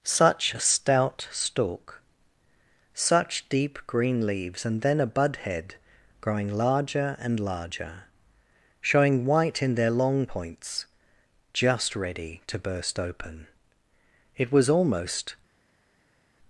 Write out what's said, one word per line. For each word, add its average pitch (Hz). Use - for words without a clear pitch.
Such -
a -
stout -
stalk, -
such -
deep 139
green 120
leaves 95
and 110
then 147
a 139
bud 135
head 90
growing 104
larger 139
and 120
larger, 87
showing 139
white 156
in 131
their 117
long 131
points, -
just -
ready 87
to 104
burst 92
open. 82
It 123
was 135
almost 143